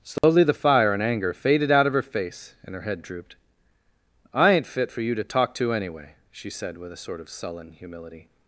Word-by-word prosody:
Slowly 160 Hz, +3 st, +4 dB
the 150 Hz, -, +2 dB
fire 130 Hz, -9 st, +4 dB
and 100 Hz, +1 st, -3 dB
anger 110 Hz, -6 st, -1 dB
faded 145 Hz, +6 st, +1 dB
out 140 Hz, -1 st, +6 dB
of 140 Hz, -, 0 dB
her 135 Hz, -, +2 dB
face 125 Hz, -9 st, -8 dB
and -, -, -15 dB
her 95 Hz, -, -10 dB
head 100 Hz, -5 st, -7 dB
drooped. 90 Hz, -1 st, -14 dB, 1.0 s
"I 200 Hz, -, +6 dB
ain't 165 Hz, -8 st, +2 dB
fit 130 Hz, -1 st, -4 dB
for 120 Hz, -, -9 dB
you 115 Hz, +1 st, -2 dB
to 110 Hz, -, -5 dB
talk 130 Hz, -2 st, 0 dB
to 120 Hz, -2 st, -2 dB
anyway," 80 Hz, -8 st, -7 dB, 0.2 s
she -, -, -13 dB
said -, -, -9 dB
with 90 Hz, 0 st, -14 dB
a -, -, -14 dB
sort -, -, -10 dB
of -, -, -16 dB
sullen 85 Hz, -1 st, -12 dB
humility. 85 Hz, -1 st, -17 dB
110 Hz, 220 wpm, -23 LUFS, 85-135 Hz, 1.0 s, out